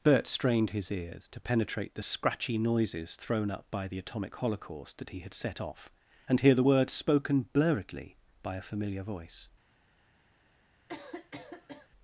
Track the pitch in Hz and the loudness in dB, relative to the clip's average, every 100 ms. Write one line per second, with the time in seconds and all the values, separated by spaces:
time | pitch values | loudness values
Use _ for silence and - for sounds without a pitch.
0 | 151 135 - - 131 117 107 104 92 92 | 8 6 4 0 2 4 2 -2 -4 -6
1 | 85 - - - - 120 104 - - - | -6 -12 -14 -12 0 0 0 -4 -6 -6
2 | - - 127 - - 110 113 117 110 82 | -6 0 0 0 -2 0 2 4 2 -2
3 | 80 - - 113 101 98 - 101 95 95 | -8 -10 -2 0 0 -4 -6 -6 -4 -6
4 | - 113 92 - 123 - - 78 - - | -6 -6 -6 -4 -4 -4 -8 -12 -12 -12
5 | - 92 80 - 117 - 80 - - _ | -10 -8 -8 -6 -6 -4 -8 -8 -18 _
6 | _ _ - 127 135 127 131 135 131 - | _ _ 0 6 6 8 6 6 4 0
7 | - 147 143 139 113 143 160 131 - 69 | 2 2 4 0 2 2 2 2 -2 -12
8 | 67 - _ _ 98 95 - 104 104 98 | -12 -20 _ _ -6 -6 -6 -4 -4 -4
9 | 95 92 80 - - _ _ _ _ _ | -6 -8 -10 -14 -16 _ _ _ _ _
10 | _ _ _ _ _ _ _ _ _ - | _ _ _ _ _ _ _ _ _ -14
11 | 571 349 - - - 349 - 285 _ - | -12 -16 -14 -16 -16 -18 -16 -20 _ -20